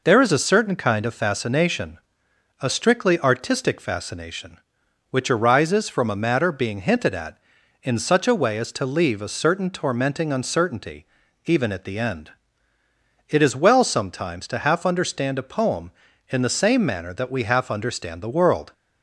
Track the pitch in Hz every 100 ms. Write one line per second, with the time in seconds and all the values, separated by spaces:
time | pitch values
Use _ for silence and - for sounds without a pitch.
0 | - 214 247 143 - 226 214 180 127 107
1 | 113 - 107 101 120 139 170 - 85 82
2 | _ _ _ _ _ _ 131 - 226 240
3 | 190 170 135 123 - 131 - 113 - 90
4 | - 87 82 - 80 82 _ _ _ _
5 | _ 131 - 120 117 131 160 208 208 -
6 | 113 101 113 123 175 147 117 101 107 240
7 | 151 90 80 - _ _ _ _ 135 117
8 | - 185 247 226 123 107 113 - 135 147
9 | 165 101 104 - 156 190 185 - 143 120
10 | 135 139 160 131 120 165 175 110 - 76
11 | _ _ _ _ - 165 117 92 - 98
12 | 117 82 76 _ _ _ _ _ _ _
13 | _ _ _ 151 147 127 180 262 233 120
14 | 95 - 92 87 - 120 147 156 185 180
15 | 160 - 135 135 127 - 220 92 85 _
16 | _ _ _ 127 123 - 202 262 175 90
17 | 87 90 127 131 107 127 - 107 117 -
18 | 87 82 107 147 175 95 76 _ _ _